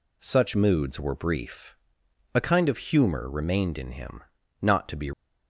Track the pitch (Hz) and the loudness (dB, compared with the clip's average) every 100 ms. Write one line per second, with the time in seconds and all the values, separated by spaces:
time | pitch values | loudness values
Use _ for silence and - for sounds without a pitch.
0 | _ _ - 131 123 104 104 85 69 - | _ _ 0 2 2 2 4 4 0 -4
1 | 71 69 82 76 58 - - _ _ _ | -6 -4 -2 -2 -6 -14 -20 _ _ _
2 | _ _ _ 123 - 175 165 113 - 151 | _ _ _ -4 2 2 2 -2 0 4
3 | 113 69 62 73 78 98 92 71 64 65 | 4 0 -4 -4 0 0 0 -4 -8 -10
4 | 62 60 - _ _ _ 104 98 - 76 | -12 -14 -20 _ _ _ 2 2 0 -8
5 | 73 69 _ _ | -6 -8 _ _